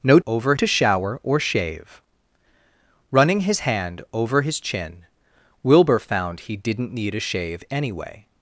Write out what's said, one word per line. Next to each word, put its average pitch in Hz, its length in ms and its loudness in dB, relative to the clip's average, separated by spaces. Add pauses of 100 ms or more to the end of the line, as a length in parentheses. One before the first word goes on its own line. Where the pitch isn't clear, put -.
No 135 220 8
over 117 300 0
to 214 120 0
shower 101 560 0
or 143 160 0
shave. 85 600 -6 (1120)
Running 165 300 4
his 196 180 -2
hand 90 420 -4 (100)
over 117 300 0
his 151 160 -4
chin 87 480 -8 (560)
Wilbur 139 380 6
found 90 400 -4
he 107 160 -10
didn't 113 360 -4
need 104 220 -4
a 110 60 -6
shave 87 500 -6
anyway. 123 540 -8 (160)